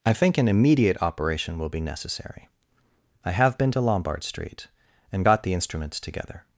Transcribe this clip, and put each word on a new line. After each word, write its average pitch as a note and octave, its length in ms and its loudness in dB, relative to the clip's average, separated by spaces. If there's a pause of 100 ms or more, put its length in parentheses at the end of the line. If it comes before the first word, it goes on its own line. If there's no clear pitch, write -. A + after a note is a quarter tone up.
I A2+ 100 2
think F3+ 260 2
an B2 80 4
immediate A2+ 520 4
operation D#2+ 600 -4
will D#2+ 100 -4
be D#2+ 120 -6
necessary. - 680 -10 (720)
I F#2 80 -4
have B2+ 260 2
been C3+ 140 2
to B2+ 100 0
Lombard F#2 420 0
Street, - 440 -12 (440)
and F#2+ 140 -4
got G#2+ 200 4
the F#2+ 100 -2
instruments D#2+ 460 -6
together. - 460 -12 (120)